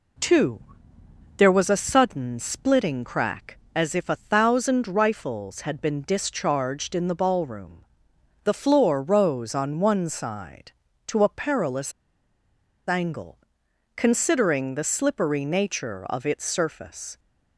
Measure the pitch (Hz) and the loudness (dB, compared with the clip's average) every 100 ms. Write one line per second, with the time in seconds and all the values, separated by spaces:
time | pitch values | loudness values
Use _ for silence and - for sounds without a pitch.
0 | _ - - 339 160 110 - - - - | _ -10 4 4 4 -2 -16 -20 -20 -20
1 | - - - - 196 185 180 196 - 269 | -20 -20 -20 4 6 6 2 0 4 4
2 | 254 143 123 120 - - 269 262 190 131 | 4 0 -6 -6 -8 -4 2 2 2 -4
3 | 120 156 113 - - - - 165 165 180 | -4 -2 -2 -4 -12 -20 -6 -2 0 -2
4 | - 151 - 208 226 254 254 254 226 185 | -2 -6 0 2 4 2 2 0 0 0
5 | 214 220 147 110 98 - 151 143 156 147 | 0 0 -6 -6 -8 -8 -8 -4 -4 -4
6 | 139 196 - - 175 147 127 143 - 175 | -4 -4 -4 -4 0 0 -2 -6 -6 -4
7 | 180 170 185 185 147 107 90 85 _ _ | -2 0 0 0 -2 -8 -14 -20 _ _
8 | _ _ _ _ - 202 285 285 208 139 | _ _ _ _ -2 0 4 4 4 2
9 | 139 208 190 127 113 143 139 151 202 202 | 2 2 4 0 -4 -4 -2 0 2 2
10 | 165 - 123 104 85 - - _ _ _ | -2 -6 -8 -8 -12 -16 -20 _ _ _
11 | - 220 208 - - 277 156 131 139 - | -4 2 2 0 -4 -2 0 -4 -8 -14
12 | _ _ _ _ _ _ _ _ - 180 | _ _ _ _ _ _ _ _ -4 -2
13 | 175 131 85 - _ _ _ _ _ - | -2 -6 -12 -20 _ _ _ _ _ 0
14 | - 240 - 311 190 139 131 131 156 - | 2 2 2 2 4 2 -2 -4 -4 0
15 | 277 - 160 147 143 175 202 - 127 95 | -2 0 0 0 0 0 -2 -4 -8 -8
16 | - 131 147 - - - 160 - 85 - | -6 -4 -2 -4 -4 -2 -4 -4 -16 -14
17 | - - _ _ _ | -16 -16 _ _ _